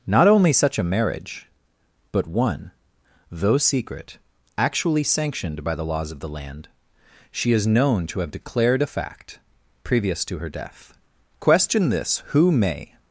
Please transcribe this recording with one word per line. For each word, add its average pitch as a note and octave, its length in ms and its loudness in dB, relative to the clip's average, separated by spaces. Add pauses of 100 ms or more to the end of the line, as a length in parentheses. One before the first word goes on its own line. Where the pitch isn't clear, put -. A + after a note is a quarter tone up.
Not A#2 200 6
only G3+ 260 6
such - 280 2
a G2+ 40 0
marriage, F#2 640 -4 (600)
but F#2 160 0
one, E2+ 440 -2 (600)
though G2 260 2
secret, - 640 -4 (380)
actually D3+ 460 0
sanctioned F#2 600 -4
by E2 120 -2
the D#2+ 100 -4
laws D#2+ 260 -4
of C#2+ 100 -12
the D#2+ 80 -8
land, D2 400 -10 (640)
she - 220 0
is G#2+ 140 2
known A2 400 2
to - 140 -6
have D#2 100 -4
declared B2 500 0
a D3 60 0
fact - 540 -10 (440)
previous G2+ 420 0
to F2 140 -8
her D#2+ 100 -6
death. - 440 -12 (480)
Question F3+ 480 4
this E2 380 -2
who E3+ 240 4
may F2+ 460 -2 (140)